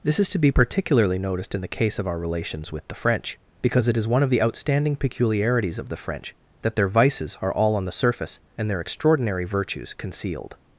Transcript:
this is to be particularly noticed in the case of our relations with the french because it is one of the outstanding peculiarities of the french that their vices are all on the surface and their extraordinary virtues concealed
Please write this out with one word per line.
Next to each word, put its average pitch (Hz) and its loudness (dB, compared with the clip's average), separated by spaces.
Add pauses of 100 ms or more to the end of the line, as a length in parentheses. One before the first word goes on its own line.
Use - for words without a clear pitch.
this 151 2
is 202 2
to 180 -2
be 147 6
particularly 117 4
noticed 95 -4
in 98 -4
the 92 -6
case - -2
of 92 -2
our 85 -2
relations 82 -6
with 76 -8
the 87 -10
french - -2 (240)
because 120 2
it 117 2
is 110 0
one 127 2
of 131 0
the 113 2
outstanding 143 0
peculiarities 110 0
of - -10
the 82 -6
french - -8 (280)
that 113 -2
their 98 4
vices 113 2
are 95 -2
all 107 2
on 95 -2
the 90 -4
surface - -2 (180)
and 110 -2
their 92 -2
extraordinary 113 0
virtues 95 -4
concealed 85 -6 (220)